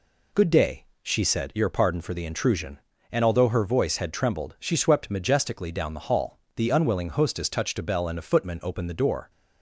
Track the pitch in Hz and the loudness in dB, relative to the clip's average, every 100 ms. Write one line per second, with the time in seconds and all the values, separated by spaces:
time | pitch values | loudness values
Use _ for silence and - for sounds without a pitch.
0 | _ _ _ - 185 151 80 65 _ _ | _ _ _ 2 4 6 4 -2 _ _
1 | - - 98 90 69 107 104 - 98 85 | -4 -2 0 0 -4 0 0 2 2 2
2 | - 87 82 80 131 92 76 69 _ _ | -6 -6 -6 0 0 0 -4 -14 _ _
3 | _ 117 113 113 123 117 98 123 85 - | _ 0 2 4 4 4 2 0 0 -2
4 | 85 - 127 85 69 - - 165 - 147 | -4 -2 -2 -2 -8 -8 -4 0 4 2
5 | - 98 87 139 - - 85 85 78 78 | 2 -4 2 0 0 -6 -6 -4 -4 -6
6 | - 113 62 _ _ - 113 147 139 92 | -2 -2 -2 _ _ -2 2 2 2 0
7 | 85 - 147 - - - - - 85 92 | -2 0 0 0 -4 -4 -4 -4 -2 -2
8 | 87 85 - 170 92 85 - 90 87 87 | -2 -4 0 0 0 -6 -6 -4 -6 -2
9 | 131 71 - _ _ _ | -2 -2 -8 _ _ _